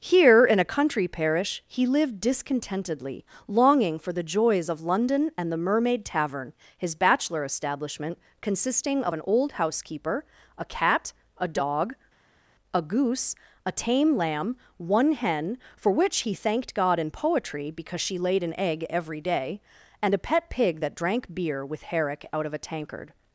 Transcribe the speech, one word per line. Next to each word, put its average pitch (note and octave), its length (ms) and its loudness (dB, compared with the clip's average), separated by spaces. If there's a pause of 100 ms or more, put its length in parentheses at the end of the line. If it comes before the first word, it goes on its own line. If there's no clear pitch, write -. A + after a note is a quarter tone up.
Here, B3+ 420 8
in A3 120 4
a F3+ 80 4
country C#4+ 420 0
parish, D#3+ 600 -2
he B3+ 180 0
lived C4 340 2
discontentedly, F#3+ 1040 -4 (240)
longing A3 520 4
for F3+ 120 -6
the E3+ 120 -2
joys F#3+ 440 2
of D#3+ 140 -4
London B3 560 0
and E3+ 140 -2
the E3 100 -2
Mermaid A3+ 440 0
Tavern, C#3+ 480 -4 (220)
his E3 200 -6
bachelor F3+ 480 2
establishment D3 760 -4 (240)
consisting B3+ 600 0
of - 100 0
an D#3+ 140 -6
old B3+ 280 2
housekeeper, E3 720 -4 (320)
a - 60 -10
cat, - 480 0 (260)
a F3+ 120 -4
dog, D#3 460 -2 (800)
a F3+ 80 2
goose, A#3+ 520 0 (300)
a F#3 80 -4
tame C#4 460 2
lamb, E3 380 -2 (200)
one A3 380 2
hen, F3+ 420 -2 (200)
for G3 160 2
which E4 300 2
he G#3 120 -2
thanked A3+ 400 -2
God F#3 240 2
in D#3 100 -2
poetry D#3 600 -2
because E3 300 -8
she F3+ 180 -4
laid F#3 240 0
an E3 160 -4
egg D#3+ 300 -2
every D#3+ 320 -4
day, D#3+ 400 -4 (400)
and G3 120 2
a F#3+ 60 0
pet - 320 0
pig F3 300 0
that D3+ 160 -4
drank G3 360 -2
beer D#3 320 -4
with C#3+ 200 -8
Herrick D3+ 500 -4
out D3+ 140 -2
of D3 80 -6
a D3+ 40 -8
tankard. - 540 -10 (220)